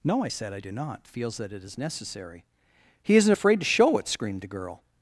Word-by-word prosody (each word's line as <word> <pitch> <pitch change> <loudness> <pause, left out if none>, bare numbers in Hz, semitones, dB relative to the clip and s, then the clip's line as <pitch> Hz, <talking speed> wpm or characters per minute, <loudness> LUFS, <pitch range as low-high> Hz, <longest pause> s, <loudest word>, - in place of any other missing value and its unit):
"No," 260 +2 0
I - - -5
said, 105 -3 -7
"I 100 - -10
do 95 -1 -14
not 150 +8 -9
feels 120 -2 -7
that 105 -3 -9
it 100 -2 -13
is 100 +3 -15
necessary." 95 - -9 0.6
"He 210 - +4
isn't 215 -1 +7
afraid 205 +1 +4
to 155 - -4
show - - +5
it," - - -10
screamed 95 -2 -5
the 100 - -12
girl. 90 -3 -12
105 Hz, 240 wpm, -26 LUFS, 95-155 Hz, 0.6 s, isn't